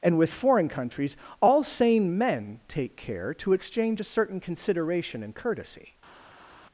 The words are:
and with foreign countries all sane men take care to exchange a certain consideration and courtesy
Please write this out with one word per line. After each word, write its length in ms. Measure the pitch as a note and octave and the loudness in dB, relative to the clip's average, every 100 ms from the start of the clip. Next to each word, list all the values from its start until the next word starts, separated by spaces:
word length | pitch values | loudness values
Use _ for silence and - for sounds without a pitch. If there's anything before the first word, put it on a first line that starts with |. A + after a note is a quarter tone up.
and 140 | F3 E3 | 4 4
with 160 | D#3+ | 2
foreign 380 | - C4 A#3+ D#3 | 2 4 4 2
countries 480 | - B2 - C#3+ - - - | -2 -6 -4 -6 -6 -20 2
all 220 | G#3+ C#4+ | 4 6
sane 540 | C#4 - A#3 A3+ F#3 F3+ | 2 2 4 4 2 0
men 440 | B3 C3+ G#2 G#2+ - | 0 -2 -6 -14 -8
take 300 | D3+ C3 - | -6 -6 -8
care 360 | - F#2+ F#2+ | -8 -6 -6
to 180 | D#3+ - | -4 0
exchange 480 | F#3+ - A#3 A3+ G#3+ | 0 0 -2 -2 -2
a 60 | G#3 | -2
certain 340 | - G#3+ F#3+ | -2 0 -4
consideration 880 | F3+ E3 - E3+ D#3+ F3 D#3+ A#2+ | -8 -4 -2 -2 0 -2 -4 -8
and 100 | G#2+ | -10
courtesy 640 | - A#3+ E3+ E2+ - - _ - - - - - - - | -6 -6 -6 -8 -16 -20 _ -20 -20 -20 -20 -20 -20 -20